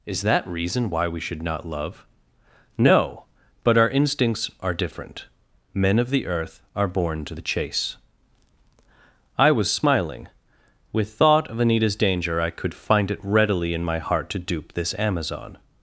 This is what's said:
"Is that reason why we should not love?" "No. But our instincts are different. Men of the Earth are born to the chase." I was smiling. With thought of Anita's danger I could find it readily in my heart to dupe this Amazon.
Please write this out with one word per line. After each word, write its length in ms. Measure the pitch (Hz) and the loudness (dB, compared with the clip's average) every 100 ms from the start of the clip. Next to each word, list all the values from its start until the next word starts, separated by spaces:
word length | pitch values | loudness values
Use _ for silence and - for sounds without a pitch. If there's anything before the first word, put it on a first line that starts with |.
"Is 180 | - 92 | -6 -2
that 240 | 98 160 - | 2 0 0
reason 440 | 87 85 123 113 | -4 -2 -2 -2
why 200 | 82 85 | -2 -2
we 120 | 85 | -4
should 220 | - 80 | -8 -6
not 240 | 82 80 82 | -4 -6 -6
love?" 400 | 76 78 - _ _ _ _ _ _ _ - | -6 -6 -10 _ _ _ _ _ _ _ 0
"No. 480 | 127 180 76 69 _ _ _ _ | 4 4 0 -8 _ _ _ _
But 140 | 120 113 | 2 4
our 120 | 113 | 4
instincts 640 | 135 143 - 120 110 - _ | 2 0 0 0 0 -8 _
are 120 | 95 | -4
different. 540 | 85 87 - - - - _ _ _ _ | -2 -4 -6 -14 -16 -20 _ _ _ _
Men 260 | 98 95 107 | 0 2 4
of 120 | 123 | 2
the 160 | 135 - | -2 -2
Earth 340 | 85 80 - _ | -4 -4 -12 _
are 120 | - 98 | -2 0
born 380 | 92 85 80 | 0 0 -2
to 100 | 76 | -6
the 100 | 78 | -8
chase." 540 | - - 73 - - - _ _ _ _ _ _ _ _ _ _ _ _ _ - | -4 -4 -4 -4 -6 -10 _ _ _ _ _ _ _ _ _ _ _ _ _ 2
I 140 | 143 | 4
was 180 | 127 98 | 4 0
smiling. 580 | - 147 127 82 60 - _ _ _ _ _ _ | 0 2 2 0 -8 -16 _ _ _ _ _ _
With 220 | 110 101 | -2 -2
thought 340 | - 156 151 151 | 4 6 6 2
of 120 | 113 | 0
Anita's 360 | 117 113 107 101 | 2 4 2 2
danger 440 | 101 92 85 82 | 2 2 0 -2
I 100 | 82 | -2
could 240 | - 90 | -2 -6
find 360 | - - 107 98 | -6 2 2 2
it 80 | 92 | -4
readily 520 | 98 107 107 92 85 | 2 2 4 0 0
in 100 | 85 | -2
my 140 | 85 82 | -2 -2
heart 320 | - 85 78 | 0 -2 -2
to 80 | 95 | -8
dupe 340 | 87 82 - | -4 -6 -4
this 200 | - 85 - | -6 -6 -4
Amazon. 600 | 107 90 78 80 53 - _ _ | -2 -2 -4 -8 -12 -18 _ _